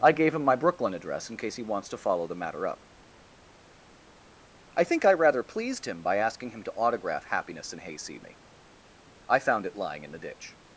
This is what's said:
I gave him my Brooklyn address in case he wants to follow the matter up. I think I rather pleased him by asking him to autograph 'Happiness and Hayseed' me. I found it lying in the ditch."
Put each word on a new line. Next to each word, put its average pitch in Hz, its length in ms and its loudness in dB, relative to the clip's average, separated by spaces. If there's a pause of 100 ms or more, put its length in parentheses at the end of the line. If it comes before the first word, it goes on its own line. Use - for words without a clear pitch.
I 151 100 10
gave 156 220 4
him 156 100 -2
my 131 120 6
Brooklyn 123 380 0
address 82 360 -6
in 113 80 -10
case 107 180 -6
he 123 80 -10
wants 104 260 -4
to 120 80 -8
follow 90 300 0
the 85 80 -8
matter 85 300 -6
up. - 200 -6 (1900)
I 170 60 4
think 330 200 2
I 196 100 8
rather 147 300 4
pleased 247 420 -6
him 85 160 -8
by 87 160 2
asking 113 340 -2
him 107 120 -14
to - 100 -6
autograph 95 520 0
'Happiness 85 480 -6
and 80 80 -12
Hayseed' 78 440 -12
me. 50 180 -20 (920)
I 131 100 4
found 110 280 0
it 90 80 -6
lying 76 300 -6
in 73 80 -14
the 82 60 -12
ditch." - 380 -14 (200)